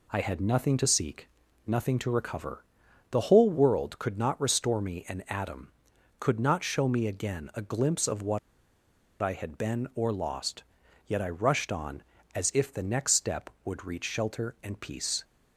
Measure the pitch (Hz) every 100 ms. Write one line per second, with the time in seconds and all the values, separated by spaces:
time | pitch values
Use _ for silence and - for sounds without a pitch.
0 | _ 104 101 85 98 127 143 135 135 -
1 | 76 - - _ _ _ - 117 123 127
2 | 127 120 - 85 71 - _ _ _ -
3 | _ 123 - 202 226 151 139 92 71 -
4 | 117 101 120 - 135 - 127 110 98 87
5 | - 92 - 101 92 71 - _ _ _
6 | _ _ - 110 131 160 - - 135 123
7 | 110 98 104 90 73 - 101 107 139 165
8 | - 104 101 104 _ _ _ _ _ _
9 | _ _ 98 92 82 76 110 117 127 -
10 | 113 101 78 67 - - - _ _ -
11 | _ 104 92 85 120 147 - 90 73 69
12 | - _ _ 101 90 135 135 - 95 123
13 | - - - 76 - _ - 92 87 85
14 | - - 110 - 113 - 101 95 - 65
15 | - - - _ _